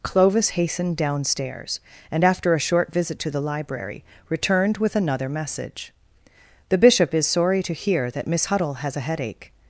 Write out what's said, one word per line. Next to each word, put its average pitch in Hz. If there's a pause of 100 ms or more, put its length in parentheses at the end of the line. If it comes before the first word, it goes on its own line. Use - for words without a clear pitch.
Clovis 196
hastened 175
downstairs, 143 (300)
and 160
after 180
a 156
short 170
visit 170
to 156
the 143
library 139 (260)
returned 190
with 214
another 135
message: - (760)
"The 190
Bishop 196
is 160
sorry 185
to 175
hear 151
that -
Miss 165
Huddle 175
has 135
a 147
headache. 139 (180)